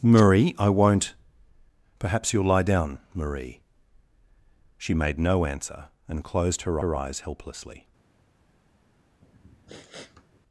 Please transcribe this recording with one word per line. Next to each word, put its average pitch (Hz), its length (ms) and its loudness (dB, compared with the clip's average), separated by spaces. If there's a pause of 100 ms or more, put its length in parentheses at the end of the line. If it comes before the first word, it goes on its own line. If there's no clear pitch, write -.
"Marie, 110 540 6
I 104 120 2
won't... 101 440 2 (840)
Perhaps 104 340 -4
you'll 98 140 2
lie 92 160 4
down, 87 360 0 (140)
Marie?" 71 480 -8 (1160)
She - 160 -4
made 76 240 -2
no 87 260 0
answer 71 440 -10 (180)
and 78 160 -8
closed 90 400 -2
her 80 180 -4
her 80 180 -4
eyes 69 240 -8
helplessly. - 680 -16 (2750)